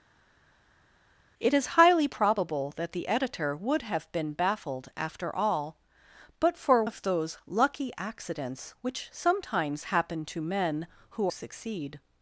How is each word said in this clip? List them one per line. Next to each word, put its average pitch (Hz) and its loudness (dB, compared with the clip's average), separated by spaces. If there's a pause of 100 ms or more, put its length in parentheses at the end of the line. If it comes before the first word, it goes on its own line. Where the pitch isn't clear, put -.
(1400)
It 247 2
is 277 4 (120)
highly 339 8
probable 170 0
that 170 -4
the - -4
editor 165 0
would 247 0
have 208 -4
been 156 -2
baffled 170 -2
after 160 -6
all, 160 -2 (640)
but 339 4
for 240 4
of 220 -6
those 165 -2 (100)
lucky 254 0
accidents 151 -8
which - -6
sometimes 196 0
happen 165 0
to - -6
men 170 -2 (240)
who 208 -2
succeed. 147 -8 (220)